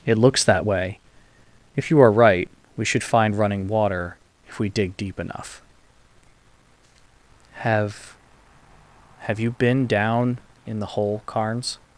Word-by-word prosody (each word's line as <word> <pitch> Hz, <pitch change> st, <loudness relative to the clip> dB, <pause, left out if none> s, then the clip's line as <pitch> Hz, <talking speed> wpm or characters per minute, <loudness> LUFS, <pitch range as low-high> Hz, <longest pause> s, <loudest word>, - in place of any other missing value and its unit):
"It 115 Hz, -, +2 dB
looks 130 Hz, +4 st, +5 dB
that -, -, +3 dB
way. 95 Hz, -2 st, -2 dB, 0.8 s
If 140 Hz, +3 st, -4 dB
you 150 Hz, -3 st, +7 dB
are 120 Hz, -4 st, +10 dB
right, 105 Hz, -5 st, +5 dB, 0.3 s
we -, -, -4 dB
should -, -, +1 dB
find 110 Hz, -3 st, +2 dB
running 100 Hz, -2 st, -1 dB
water 100 Hz, -5 st, -2 dB, 0.3 s
if -, -, -17 dB
we 105 Hz, -, -2 dB
dig 95 Hz, -2 st, -3 dB
deep 100 Hz, -3 st, -9 dB
enough. -, -, -11 dB, 2.0 s
Have 105 Hz, -2 st, 0 dB, 1.3 s
Have 110 Hz, -1 st, -3 dB
you 115 Hz, +1 st, -1 dB
been 125 Hz, +2 st, +1 dB
down 115 Hz, +3 st, 0 dB, 0.3 s
in 110 Hz, -2 st, -8 dB
the 100 Hz, -, -8 dB
hole, 105 Hz, +1 st, -3 dB
Carnes?" 115 Hz, +2 st, -4 dB
110 Hz, 135 wpm, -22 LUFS, 100-115 Hz, 2.0 s, are